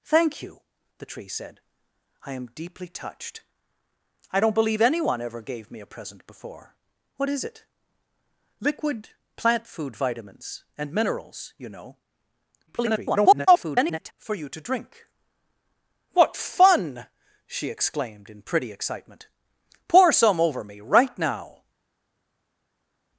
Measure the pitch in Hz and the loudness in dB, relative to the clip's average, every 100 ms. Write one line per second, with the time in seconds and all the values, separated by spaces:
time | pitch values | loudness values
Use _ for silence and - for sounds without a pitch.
0 | - 320 330 - 101 - _ _ _ _ | 4 4 4 -2 -12 -14 _ _ _ _
1 | - - 98 - 98 - _ _ _ _ | -12 -12 -10 -10 -10 -14 _ _ _ _
2 | _ _ - 131 120 - 170 - 180 - | _ _ -10 -8 -10 -10 -12 -10 -14 -10
3 | 117 - - - _ _ _ _ _ _ | -12 -10 -14 -14 _ _ _ _ _ _
4 | _ _ _ 190 220 214 226 214 233 330 | _ _ _ 2 2 2 0 4 2 4
5 | 262 120 120 113 107 120 107 117 101 - | 0 -2 -4 -6 -8 -8 -8 -14 -12 -12
6 | 104 95 - 107 110 78 - _ _ _ | -12 -14 -20 -14 -14 -14 -18 _ _ _
7 | _ - 269 285 - - _ _ _ _ | _ -6 -4 -2 -6 -10 _ _ _ _
8 | _ _ _ _ _ _ 240 302 302 233 | _ _ _ _ _ _ -4 -2 -4 -4
9 | - _ _ - 226 233 - - 143 113 | -10 _ _ -2 0 0 -4 -8 -8 -2
10 | 131 117 101 - - - _ - 147 180 | -2 -2 -12 -16 -16 -16 _ -10 -6 -2
11 | 220 120 87 - - _ 120 95 101 139 | -2 -2 -8 -16 -18 _ -14 -12 -16 -18
12 | _ _ _ _ _ _ _ - 233 214 | _ _ _ _ _ _ _ -4 -2 -2
13 | 202 190 208 139 139 359 165 147 311 160 | 0 2 4 4 4 4 4 0 0 -4
14 | - _ - 208 143 160 151 247 - - | -8 _ -8 -6 -6 -10 -4 -4 -6 -20
15 | - _ _ _ _ _ _ _ _ _ | -20 _ _ _ _ _ _ _ _ _
16 | _ 359 - - - - 381 320 165 123 | _ 4 4 2 -10 6 6 6 0 -8
17 | 113 _ _ _ _ - 143 113 - 151 | -16 _ _ _ _ -8 -6 -4 -4 -4
18 | 120 104 101 104 - 165 123 98 - 110 | -6 -8 -18 -18 -4 -4 -4 -8 -8 -8
19 | - 101 - _ _ _ _ _ - 370 | -10 -20 -20 _ _ _ _ _ 6 8
20 | 359 233 226 170 165 127 104 104 107 202 | 8 6 4 4 2 0 -10 -14 4 6
21 | 262 - 156 107 73 - _ _ _ _ | 6 0 -2 -2 -8 -18 _ _ _ _
22 | _ _ _ _ _ _ _ _ _ _ | _ _ _ _ _ _ _ _ _ _
23 | _ | _